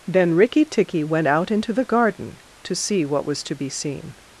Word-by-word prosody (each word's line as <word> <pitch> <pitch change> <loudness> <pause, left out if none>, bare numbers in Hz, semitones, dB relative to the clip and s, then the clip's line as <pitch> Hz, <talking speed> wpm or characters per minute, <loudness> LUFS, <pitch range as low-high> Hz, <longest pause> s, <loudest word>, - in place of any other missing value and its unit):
Then 180 -2 +3
Rikki 250 - +5
tikki 180 - -1
went 160 +1 0
out 160 +8 +2
into 215 +2 -1
the 260 +2 0
garden 230 -3 0 0.2
to 185 - -5
see 180 -1 0
what 140 -1 -2
was 145 -1 -4
to 160 - -7
be 140 -1 -7
seen. 140 0 -7
175 Hz, 205 wpm, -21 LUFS, 150-215 Hz, 0.2 s, Rikki